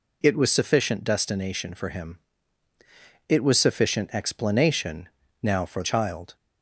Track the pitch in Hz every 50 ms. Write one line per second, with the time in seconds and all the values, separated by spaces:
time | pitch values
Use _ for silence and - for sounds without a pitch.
0 | _ _ _ _ - 151 120 156 135 - - - - - - 143 - - 113 101
1 | - - 107 101 - - 107 98 95 95 92 - - 90 87 - - 87 - 95
2 | 82 82 85 _ _ _ _ _ _ _ _ _ _ _ _ _ _ _ - -
3 | - - _ _ _ - 156 151 135 143 123 - - 131 - - 117 - - 113
4 | 101 - - 104 - - - - 113 104 104 113 151 165 147 - - 85 78 80
5 | 90 - _ _ _ _ _ _ - 110 98 92 87 - - 95 87 - - 113
6 | 110 95 87 82 87 - - _ _ _ _ _